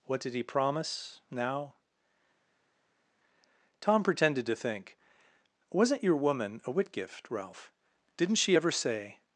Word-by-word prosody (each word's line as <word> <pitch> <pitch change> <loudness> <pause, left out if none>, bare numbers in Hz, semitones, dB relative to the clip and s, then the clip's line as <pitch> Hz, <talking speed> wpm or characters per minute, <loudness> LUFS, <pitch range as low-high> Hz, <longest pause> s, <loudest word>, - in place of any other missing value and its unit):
'What 130 -1 -3
did 130 -2 -6
he 125 - -2
promise, 140 +5 -2
now?' 135 +3 -4 2.0
Tom 215 +1 +4
pretended 155 - +3
to 115 - +1
think. 110 -6 -6 0.7
'Wasn't 245 +6 +3
your 175 -4 +5
woman 125 -7 -1
a 125 - -4
Whitgift, 195 +4 -4
Ralph? - - -9 0.5
Didn't 200 +5 +3
she 180 -4 +6
ever 165 +1 +5
say?' 105 -7 -2
145 Hz, 120 wpm, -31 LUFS, 125-180 Hz, 2.0 s, she